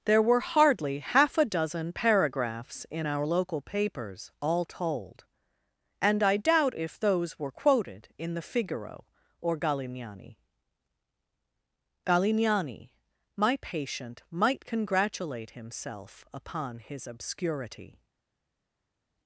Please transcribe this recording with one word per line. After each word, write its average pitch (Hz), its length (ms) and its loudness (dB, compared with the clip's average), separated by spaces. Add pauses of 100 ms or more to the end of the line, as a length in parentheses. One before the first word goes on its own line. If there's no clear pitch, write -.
There 214 160 6
were 240 180 4
hardly 226 600 4
half 285 380 4
a 311 80 6
dozen 165 480 -2
paragraphs 135 960 0
in 156 180 -4
our 147 200 0
local 170 340 0
papers, 139 720 -6 (100)
all 170 220 0
told; 147 640 -6 (760)
and 208 220 4
I 202 140 4
doubt 311 360 4
if - 240 -6
those 180 400 2
were 143 140 -4
quoted 226 560 2 (100)
in 170 160 -4
the 165 80 -4
Figaro 110 600 -4 (380)
or 165 160 0
Galignani 127 800 -4 (1700)
Galignani. 196 840 2 (460)
My 226 260 2
patient 131 680 -8
might 208 360 0
congratulate 190 840 -2
himself 113 840 -12
upon 135 480 -8
his - 260 -12
obscurity." 120 960 -6 (1300)